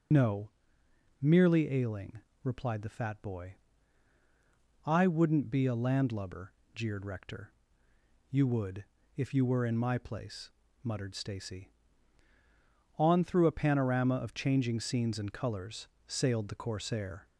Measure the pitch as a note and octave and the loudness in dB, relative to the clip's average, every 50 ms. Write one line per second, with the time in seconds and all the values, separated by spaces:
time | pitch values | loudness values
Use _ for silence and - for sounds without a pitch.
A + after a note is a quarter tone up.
0 | _ _ D#3 C#3+ B2+ A2 G2+ G2+ G#2 - _ _ _ _ _ _ _ _ _ _ | _ _ 6 6 6 4 0 -4 -8 -12 _ _ _ _ _ _ _ _ _ _
1 | _ _ _ _ C3+ D3 E3 F3+ F#3 F3 E3+ E3 D3+ - C3+ C3 B2 A2+ G#2+ G2+ | _ _ _ _ 4 6 8 8 8 8 6 4 2 2 0 0 0 -2 -4 -6
2 | F#2+ F#2+ - - _ _ _ _ - C3+ A#2+ - - B2 A2 G#2+ G2+ B2 - - | -10 -12 -14 -18 _ _ _ _ -6 -6 -6 -4 -4 -4 -4 -4 -6 -10 -8 -6
3 | B2 G#2+ G#2+ - - G#2 F#2+ F2 F2 F#2 F#2 _ _ _ _ _ _ _ _ _ | -6 -6 -6 -8 -10 -10 -10 -10 -12 -14 -18 _ _ _ _ _ _ _ _ _
4 | _ _ _ _ _ _ _ _ _ _ _ _ _ _ _ _ _ D3 D#3 E3+ | _ _ _ _ _ _ _ _ _ _ _ _ _ _ _ _ _ 0 2 4
5 | F#3 F#3+ D#3+ D#3 E3+ D#3 D#3 D3+ A#2+ G#2+ B2+ C3+ C3 B2+ A#2+ A2+ A#2+ B2+ C3 C3+ | 4 4 4 4 4 4 4 2 2 0 0 2 2 2 0 0 0 2 2 2
6 | C3+ A#2+ A2 G#2 G2 F2+ F2 F2 F#2 - _ _ _ _ _ A2 A#2 A2 G#2 G2 | 2 2 0 -4 -6 -8 -10 -12 -14 -16 _ _ _ _ _ -6 -4 -4 -4 -4
7 | F#2+ G2+ F#2+ F2+ - - A2+ - G#2 - _ _ _ _ _ _ _ _ _ _ | -6 -8 -10 -10 -10 -14 -14 -14 -14 -18 _ _ _ _ _ _ _ _ _ _
8 | _ _ _ _ _ _ C3 C#3 C#3 B2+ A#2+ A2+ G#2 F#2 F#2 G2+ - _ _ _ | _ _ _ _ _ _ 0 2 2 2 2 -2 -2 -4 -8 -12 -14 _ _ _
9 | _ _ _ - B2+ - - C3+ B2+ B2 B2+ B2+ A#2+ A#2 A#2 A2+ A#2+ B2 B2 A#2+ | _ _ _ -6 -6 0 2 2 2 2 2 0 0 0 0 0 0 0 -2 -4
10 | - - A2+ - - G#2 - - - - _ _ _ _ _ _ - A#2 A2 G2+ | -4 -8 -10 -10 -10 -12 -14 -16 -16 -18 _ _ _ _ _ _ -8 -6 -6 -6
11 | G2 F#2+ F#2 - - - G2+ F#2+ - - F#2 F#2 F#2 - _ _ _ _ _ _ | -8 -10 -10 -10 -10 -8 -8 -10 -10 -12 -14 -14 -16 -18 _ _ _ _ _ _
12 | _ _ _ _ _ _ _ _ _ _ _ _ _ _ _ _ _ _ _ - | _ _ _ _ _ _ _ _ _ _ _ _ _ _ _ _ _ _ _ 2
13 | D#3 E3 F3 F3+ F3 - - F3+ E3+ D#3 - - - D3+ C#3+ C#3 C3+ B2+ B2+ B2+ | 4 4 4 4 2 2 4 4 4 4 4 2 0 2 2 2 2 2 2 2
14 | B2+ B2+ B2+ B2+ B2 - - - - C#3 C3+ C3+ B2 A#2 A#2 A2+ - - - A#2+ | 2 2 0 0 -4 -8 -8 -4 -2 0 2 2 2 0 -2 -4 -4 -2 -2 0
15 | A#2 A#2 G#2 G#2+ G#2 G2+ - - - B2 G#2+ F#2+ F2+ G#2+ - - - _ _ _ | 0 -2 -2 -4 -6 -8 -6 -6 -4 -4 -4 -6 -10 -12 -12 -14 -16 _ _ _
16 | _ - - - - C3 A#2 A2+ G#2 G2 - - - A#2+ A2 G2 - - B2 A2 | _ -10 -4 0 0 0 0 0 -2 -6 -10 -8 -6 -6 -6 -6 -6 -6 -4 -4
17 | G2+ F#2 D#2+ G2 - _ _ | -6 -8 -10 -14 -16 _ _